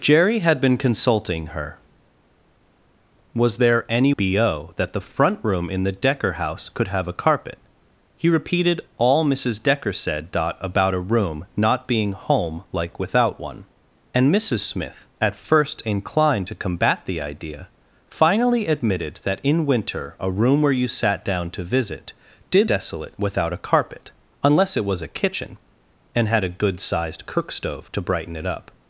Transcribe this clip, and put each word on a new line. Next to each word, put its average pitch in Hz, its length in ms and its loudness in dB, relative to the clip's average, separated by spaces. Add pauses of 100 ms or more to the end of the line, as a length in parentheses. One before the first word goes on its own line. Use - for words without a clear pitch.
Jerry 180 380 4
had 165 200 2
been 127 200 4
consulting 107 680 0
her. 73 320 -8 (1500)
Was 113 260 0
there 120 300 4
any 127 240 4
B 98 300 2
O 87 360 0
that 92 160 -2
the - 160 -6
front 190 360 2
room 87 260 0
in 95 140 -2
the 95 80 0
Decker 123 400 0
house 82 360 -6
could 107 200 -4
have 92 200 -4
a 87 60 -8
carpet? - 460 -2 (580)
He 160 100 0
repeated 170 540 0 (160)
all 135 260 4
Missus 131 360 0
Decker 139 320 0
said 80 400 -6
dot 82 280 -2
about 95 360 0
a 92 40 -2
room 90 460 -2 (100)
not 107 300 0
being 107 280 -2
home 92 580 -2
like 87 260 -4
without 107 420 0
one, 69 260 -12 (460)
and 131 200 4
Missus 185 320 0
Smith, - 420 -6 (160)
at 104 140 0
first - 460 0
inclined 110 680 0
to - 180 -10
combat 107 400 0
the 87 160 -4
idea, 76 480 -10 (380)
finally 226 600 2
admitted 95 580 0
that 98 200 -2
in 151 220 4
winter 95 540 -2
a 95 100 0
room 123 320 4
where 139 180 2
you 123 80 0
sat 101 340 0
down 87 280 -2
to 90 140 -6
visit, 92 500 -4 (360)
did 208 200 4
desolate 85 500 -4
without 92 360 0
a - 120 -8
carpet, - 460 -2 (320)
unless 151 320 2
it 110 100 0
was 95 160 -2
a - 160 -10
kitchen, - 400 -4 (600)
and 117 100 2
had 107 160 2
a 90 140 -4
good 95 240 0
sized 82 460 -4
cook - 260 -4
stove 73 400 -8
to 101 80 -4
brighten 85 340 -4
it 80 100 -8
up. - 280 -6 (160)